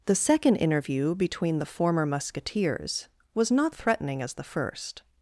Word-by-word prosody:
The 200 - +4
second 295 +3 +5
interview 150 -2 +1
between 170 -3 -1
the 150 - -3
former 170 0 +1
musketeers 145 +7 -3 0.3
was 225 +1 +2
not 290 +5 +3
threatening 140 - -1
as 125 - -6
the - - -11
first. - - -6
170 Hz, 150 wpm, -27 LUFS, 145-225 Hz, 0.3 s, second